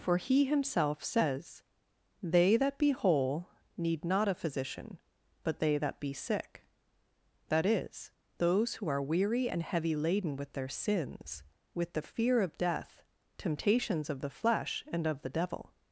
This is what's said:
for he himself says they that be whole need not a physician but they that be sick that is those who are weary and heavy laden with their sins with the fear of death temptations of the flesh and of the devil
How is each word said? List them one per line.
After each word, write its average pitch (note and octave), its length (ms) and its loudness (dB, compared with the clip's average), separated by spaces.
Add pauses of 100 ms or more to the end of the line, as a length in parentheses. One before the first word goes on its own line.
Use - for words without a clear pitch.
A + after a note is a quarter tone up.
for F3 160 2
he C4 280 2
himself B3+ 580 0
says - 580 -2 (600)
they F3+ 340 6
that C4+ 220 0
be D4 140 4
whole D#3 580 2 (260)
need E3 300 -2
not G3+ 240 2
a F3+ 100 -2
physician - 580 -6 (460)
but D#3+ 160 -2
they D3+ 200 2
that D3 220 -2
be C#3 140 -6
sick - 480 -6 (840)
that D#3+ 180 2
is - 460 -2 (260)
those F#3 380 2
who F#3 120 -4
are C#3+ 140 0
weary G3+ 480 0
and E3 140 -2
heavy D#3+ 320 -2
laden D#3+ 400 0
with C#3+ 160 -8
their C3 160 -4
sins - 720 -4 (320)
with E3+ 200 -4
the D3+ 100 -2
fear A#3+ 380 0
of F3 160 -4
death - 440 -4 (360)
temptations E3+ 680 0
of C#3 120 -6
the C#3+ 100 -4
flesh F3+ 600 -2
and E3 160 0
of D3 140 -2
the C3 80 -6
devil - 440 -4 (180)